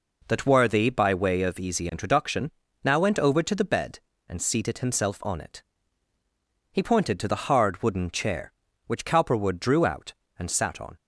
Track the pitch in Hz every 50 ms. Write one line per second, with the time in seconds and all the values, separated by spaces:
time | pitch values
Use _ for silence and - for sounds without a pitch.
0 | _ _ _ _ _ - 117 110 - 135 135 131 123 110 - 107 107 127 127 -
1 | 104 98 98 87 101 95 90 90 92 92 85 - 92 92 87 - 87 85 85 -
2 | - 95 139 151 - - - 92 127 156 _ _ _ _ _ _ - 135 139 156
3 | 185 202 214 - 147 143 135 165 165 - 208 190 208 - - 92 71 60 - -
4 | _ _ _ _ _ _ - 87 - - - 113 101 117 113 - - 127 - -
5 | 107 101 101 - - 104 92 76 67 - - - _ _ _ _ _ _ _ _
6 | _ _ _ _ _ _ _ _ _ _ _ _ _ _ _ 190 - - 240 220
7 | 180 - 101 87 - 98 104 - - - 147 127 110 101 90 - - 113 95 95
8 | 90 85 - - - 113 87 71 - - _ _ _ _ _ _ _ - 120 -
9 | - - - 165 160 - 135 110 101 98 90 87 - 120 135 165 165 98 71 -
10 | - - - _ _ _ _ - 87 87 - - 113 92 - - - - 90 _
11 | _